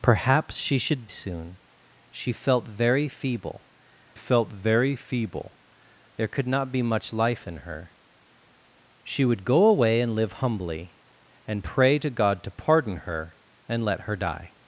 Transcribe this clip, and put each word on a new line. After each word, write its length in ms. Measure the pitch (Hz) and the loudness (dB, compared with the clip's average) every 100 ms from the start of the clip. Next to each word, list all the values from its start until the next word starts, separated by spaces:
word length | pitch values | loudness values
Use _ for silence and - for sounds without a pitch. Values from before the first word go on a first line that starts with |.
Perhaps 560 | - 110 131 139 - - | 4 4 4 2 0 -8
she 200 | - 131 | -2 -2
should 300 | - 143 110 | 0 -4 -4
soon: 500 | - 98 85 82 92 _ _ _ _ _ | -10 -8 -8 -10 -16 _ _ _ _ _
she 200 | - - | -8 -6
felt 360 | 113 - 127 110 | -2 2 2 0
very 420 | 104 120 135 147 | 0 2 2 0
feeble 540 | - 135 117 82 - _ _ _ _ _ | -4 -4 -4 -6 -10 _ _ _ _ _
felt 380 | - - 123 107 | -20 2 2 2
very 440 | 101 107 113 139 139 | -2 2 4 2 -2
feeble; 580 | - 127 107 80 - _ _ _ _ _ _ - | -4 -4 -2 -4 -10 _ _ _ _ _ _ -6
there 100 | 110 | -2
could 200 | - 123 | -2 0
not 260 | 135 135 | -2 0
be 80 | 127 | -2
much 320 | 120 110 - | 0 0 -2
life 340 | 113 117 120 - | 0 0 0 -8
in 100 | 82 | -12
her. 340 | 85 78 87 _ _ _ _ _ _ _ _ _ _ _ | -10 -12 -12 _ _ _ _ _ _ _ _ _ _ _
She 220 | - - | -8 0
would 200 | 127 107 | 2 2
go 200 | 98 139 | 2 4
away 360 | 214 190 113 117 | 6 6 4 4
and 140 | 120 | 2
live 180 | 110 110 | 0 -2
humbly, 600 | - 127 107 87 80 90 _ _ _ _ _ - | 0 -2 -2 -4 -6 -10 _ _ _ _ _ -8
and 160 | 104 | -6
pray 360 | - - 131 147 | -4 4 4 4
to 120 | 147 | 0
God 320 | 117 104 98 | 2 2 2
to 80 | - | -6
pardon 460 | - - 160 123 87 | -6 2 2 2 -6
her, 380 | - 80 80 _ _ _ - | -6 -6 -6 _ _ _ -4
and 160 | 117 | -2
let 160 | 110 90 | 0 -2
her 160 | - 101 | -4 -4
die. 360 | 90 - 87 _ | -4 -4 -12 _